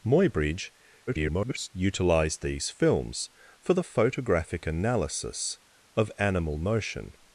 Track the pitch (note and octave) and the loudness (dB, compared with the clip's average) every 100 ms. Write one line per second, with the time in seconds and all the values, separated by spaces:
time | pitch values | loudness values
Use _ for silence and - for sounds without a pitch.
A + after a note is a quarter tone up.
0 | A2 D3+ F#3 - D2+ F2 - _ _ - | 4 4 4 2 0 -2 -8 _ _ -12
1 | - E2 D#2 E2 A#2 - - F#2 F#2+ - | -6 -2 0 0 -2 -6 -8 0 0 2
2 | F2+ E2 D#2+ - D2 C#2+ - - D#3+ F#2 | 4 4 2 -2 -4 -4 -6 0 2 2
3 | A#1+ - - _ - - - F3+ E3+ - | -2 -8 -10 _ -20 -8 0 0 0 2
4 | A#2 - A#2+ E2+ E2 E2+ - D#2+ G#2+ A#2+ | 2 0 0 0 0 -6 -4 -2 0 0
5 | D2 - A1+ - - - _ _ _ - | -2 -4 -8 -6 -8 -8 _ _ _ -2
6 | A2 - G2+ F#2 D#2+ D2+ F2 A2+ - - | -2 0 0 2 -2 -2 0 0 -2 -10
7 | G1+ - - | -12 -18 -20